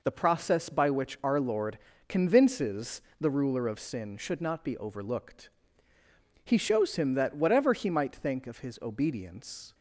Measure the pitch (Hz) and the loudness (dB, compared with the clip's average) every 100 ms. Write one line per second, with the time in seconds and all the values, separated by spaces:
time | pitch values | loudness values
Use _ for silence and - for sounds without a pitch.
0 | - - 175 165 - 165 - 151 143 139 | -4 0 2 2 2 0 2 2 2 2
1 | 131 - 139 143 127 107 107 107 - _ | -2 -4 0 0 0 -2 -2 -6 -20 _
2 | _ 185 180 226 269 - 117 101 117 - | _ 0 6 8 6 4 -4 -4 -8 -10
3 | _ _ 151 139 139 127 120 107 - 123 | _ _ -2 2 0 0 -2 -4 -8 -8
4 | 104 104 - 160 160 160 - 120 107 101 | -8 -10 -6 -4 -4 -4 -6 -6 -8 -8
5 | 101 120 - - - _ _ _ _ _ | -6 -6 -6 -20 -20 _ _ _ _ _
6 | _ _ _ _ - 233 - 220 381 - | _ _ _ _ 0 0 2 2 2 0
7 | 139 131 135 147 160 247 277 226 196 160 | 0 0 -2 0 4 4 4 2 0 0
8 | 139 - 147 131 127 - 127 - 117 107 | -2 -4 -4 -4 -6 -10 -10 -8 -8 -2
9 | 156 120 90 87 - - - _ | -2 -2 -10 -14 -14 -14 -16 _